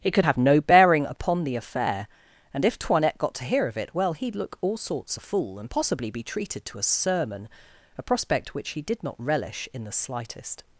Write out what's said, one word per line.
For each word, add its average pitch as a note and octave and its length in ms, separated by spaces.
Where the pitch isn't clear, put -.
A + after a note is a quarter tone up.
It G3 80
could F#3 140
have D#3 160
no C#3 240
bearing F3 460
upon F3 380
the C3 120
affair, G#2+ 520
and C#3 120
if G3 140
'Toinette D#3 400
got - 160
to - 100
hear G3+ 220
of A2 100
it, G#2+ 180
well, F3+ 180
he'd A3 240
look - 240
all G3 160
sorts - 400
a - 40
fool, A2 380
and G#2+ 120
possibly B2 400
be A#2 120
treated - 440
to - 120
a G#2 40
sermon A2+ 680
a - 40
prospect - 520
which - 160
he D3+ 120
did G#3+ 200
not C#3 160
relish A#2+ 540
in A#2 120
the G#2 80
slightest. - 720